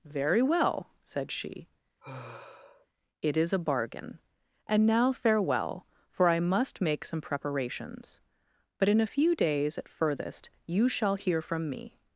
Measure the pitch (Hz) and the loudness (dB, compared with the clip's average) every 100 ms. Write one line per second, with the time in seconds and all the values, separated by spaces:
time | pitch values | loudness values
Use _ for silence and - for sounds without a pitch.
0 | 147 143 143 196 262 339 - - - _ | -6 -2 2 4 4 4 2 0 -8 _
1 | - 143 139 - - - 165 _ _ _ | -8 -6 -4 -6 -8 -10 -14 _ _ _
2 | 135 131 123 - - - - - _ _ | -14 -14 -14 -16 -18 -20 -20 -20 _ _
3 | _ _ 156 156 170 190 160 131 117 - | _ _ 0 2 2 0 0 0 -2 -6
4 | - - _ _ _ _ - 214 214 220 | -12 -14 _ _ _ _ -2 2 4 4
5 | 254 254 226 214 170 123 85 - _ _ | 2 2 2 2 2 0 0 -6 _ _
6 | _ - 180 170 175 196 262 - 170 151 | _ 2 4 4 2 2 0 -2 0 0
7 | - 165 - 139 147 143 123 - 73 - | -4 -6 -4 -4 -2 -4 -4 -6 -10 -12
8 | - - _ _ _ _ _ _ 196 214 | -16 -20 _ _ _ _ _ _ 2 4
9 | 220 - 330 349 165 147 147 - - _ | 2 2 2 4 2 2 0 -4 -10 _
10 | 156 147 - - - _ - 180 247 - | 0 0 -6 -10 -18 _ -4 2 2 2
11 | 202 196 - 165 - 165 160 131 113 _ | 0 0 0 -2 -2 -4 -2 -6 -10 _
12 | _ | _